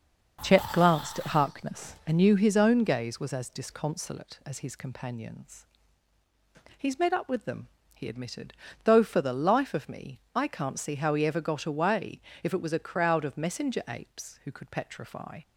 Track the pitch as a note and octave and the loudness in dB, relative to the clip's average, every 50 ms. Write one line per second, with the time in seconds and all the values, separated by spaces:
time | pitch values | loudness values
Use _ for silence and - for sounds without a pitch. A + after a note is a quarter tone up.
0 | _ _ _ _ _ _ _ - - - F#3+ F#3+ - - - E3+ F3 F3 E3 D3 | _ _ _ _ _ _ _ -12 4 6 6 6 6 2 4 6 6 6 6 4
1 | C#3+ - - - - - - D#3 C#3+ - - - - - - - - - - - | 0 -6 -8 -8 -6 2 2 2 2 2 -2 -10 -12 -12 -10 -10 -14 -16 -16 -10
2 | - - D#3+ E3 F#3 G#3 G#3+ F#3 G#3 A3 F#3+ G#3 G#3 A3 A#3+ A#3+ A3+ F3+ C#3 A#2 | -2 0 4 6 6 6 6 6 4 4 6 6 6 6 6 4 4 2 0 0
3 | A#2 A#2 A#2 - D3 C3+ C#3+ B2+ B2 - _ - B2+ - _ - - D3 - - | -2 -6 -8 -8 -6 -6 -6 -6 -8 -8 _ -10 -10 -10 _ -6 -4 -4 -4 -6
4 | - - - - - _ - - _ D3 C3 - - C3 - _ - C3 A#2+ - | -8 -10 -10 -10 -10 _ -20 -16 _ -12 -10 -10 -10 -12 -10 _ -10 -10 -10 -10
5 | - B2+ A#2+ A2+ A2+ A2+ A#2 - - _ - - _ _ _ _ _ _ _ _ | -10 -10 -8 -10 -10 -12 -14 -16 -18 _ -20 -20 _ _ _ _ _ _ _ _
6 | _ _ _ _ _ _ _ _ _ _ _ - _ - - _ - C#4 C4 - | _ _ _ _ _ _ _ _ _ _ _ -20 _ -20 -14 _ -6 -4 -2 0
7 | F4 F4 F4+ F4+ - - C4 A3+ - - A#2+ A2 A#2 _ _ _ _ _ _ _ | 0 0 0 -2 -2 -4 -6 -4 -4 -8 -8 -8 -12 _ _ _ _ _ _ _
8 | - - A2+ B2 B2 A#2+ - - - - - _ - - - _ _ A3 A3+ A3+ | -10 -8 -8 -8 -10 -10 -10 -14 -14 -16 -18 _ -20 -20 -20 _ _ 8 8 8
9 | A3 - - F#3 C#3 C3 B2 C3 D3+ F3+ A3 C4+ C#4 - - D3+ - - - - | 8 6 2 0 0 2 -2 0 2 4 4 2 2 -2 -4 -6 -6 -6 -14 -14
10 | - - C3 - _ _ _ A#3+ C#4 C#4+ - - D3 C3+ - - - - D3 C3 | -14 -14 -16 -16 _ _ _ -4 -4 -4 -4 -4 -6 -4 -4 -6 -6 -6 -6 -2
11 | D#3+ D#3 D3+ D3+ D3+ D#3 D3+ E3+ D3+ - D#3 C#3+ - E3+ C#3+ D3 E3 F#3+ A3+ F#3+ | 0 0 2 2 0 0 0 -2 -2 -2 -4 -4 -4 -6 -2 0 0 0 0 0
12 | - - - - _ - - - - E3+ F#3+ F3 - D#3 D#3+ D#3 - - - F3+ | -4 -8 -12 -16 _ -20 -18 -6 -4 -2 -2 -2 -2 -2 -4 -4 -4 -4 -2 0
13 | E3+ E3+ E3 D#3 D3 C#3 - D3+ D3+ F3+ - - D4 C#4 A#3 - - - A#2+ A2+ | 2 4 4 2 0 -4 -4 -4 -4 -4 -4 -2 -4 -2 -2 -4 -6 -6 -10 -10
14 | - _ _ - - - - _ _ D3 - - C#3+ _ - C#3+ - _ - - | -12 _ _ -16 -16 -16 -18 _ _ -14 -12 -12 -18 _ -6 -6 -6 _ -14 -16
15 | B2 - - - - - - D#3+ - _ _ | -14 -12 -12 -12 -12 -12 -14 -16 -18 _ _